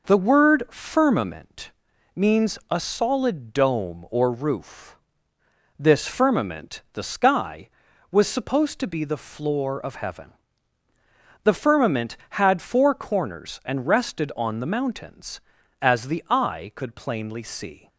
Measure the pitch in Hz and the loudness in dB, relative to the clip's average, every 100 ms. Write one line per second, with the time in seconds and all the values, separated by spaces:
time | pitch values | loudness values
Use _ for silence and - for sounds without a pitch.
0 | - 196 190 285 302 302 - - - 320 | 4 2 6 6 6 4 0 -14 -2 2
1 | 302 180 95 80 - - - _ _ _ | 4 4 0 -6 -18 -20 -20 _ _ _
2 | _ - 202 220 220 - _ 170 - - | _ 0 2 2 0 -4 _ -4 -4 -4
3 | 233 269 254 170 117 139 135 120 92 85 | 0 0 0 -4 -6 2 2 2 -4 -8
4 | 85 120 123 120 147 113 - - - _ | -4 0 2 2 -2 -2 -6 -20 -20 _
5 | _ _ _ _ _ _ _ - 147 143 | _ _ _ _ _ _ _ 0 4 4
6 | - - 262 196 101 80 - - _ - | 2 0 2 2 -2 -8 -12 -18 _ -10
7 | - - 247 285 131 78 - _ _ _ | -10 2 2 2 -4 -12 -18 _ _ _
8 | _ 196 202 - - 285 302 - 220 165 | _ 2 2 -2 -2 0 0 -2 -6 -6
9 | 147 147 - - 147 147 135 135 139 - | -4 -6 -8 -6 -4 -2 -2 -4 -8 -6
10 | 98 85 69 _ _ _ _ _ _ _ | -8 -8 -20 _ _ _ _ _ _ _
11 | _ _ _ _ 214 - 294 302 233 131 | _ _ _ _ 0 2 2 4 4 2
12 | 117 - - - 196 190 - 247 285 277 | -2 -10 -12 2 2 2 0 2 2 0
13 | - 202 123 85 - - - 135 123 220 | -4 -4 -4 -8 -14 -12 -6 -4 2 0
14 | 233 - 147 - 113 110 131 220 262 - | 0 -6 -6 -2 -4 -2 -4 -2 -4 -6
15 | - - - - _ _ _ _ 135 120 | -14 -16 -16 -16 _ _ _ _ 2 2
16 | 127 160 - 254 170 82 82 - 127 - | 0 -6 0 0 0 -4 -12 -10 -10 -8
17 | - 110 107 113 113 - 87 73 _ | -6 -6 -6 -8 -10 -10 -12 -14 _